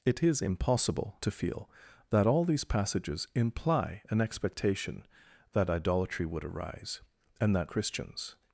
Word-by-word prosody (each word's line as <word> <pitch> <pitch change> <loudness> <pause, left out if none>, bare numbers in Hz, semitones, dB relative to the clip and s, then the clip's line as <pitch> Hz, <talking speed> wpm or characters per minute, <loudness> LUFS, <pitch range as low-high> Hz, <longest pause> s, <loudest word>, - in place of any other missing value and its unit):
It 125 +5 +2
is 165 -5 +5
impossible 100 +6 +1
to - - 0
feel - - -5 0.4
that 105 0 +6
all 165 +7 +6
these 155 -4 +2
passages 100 -7 -1
imply 115 - +1
an 110 - +3
expectation 110 -3 -1 0.5
that 95 -3 +3
idolatry 90 +1 +1
would 80 -2 -5
arise, - - -7 0.4
and 105 -2 +4
that 85 -4 -2
Christians. - - -3
105 Hz, 135 wpm, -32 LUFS, 90-125 Hz, 0.5 s, that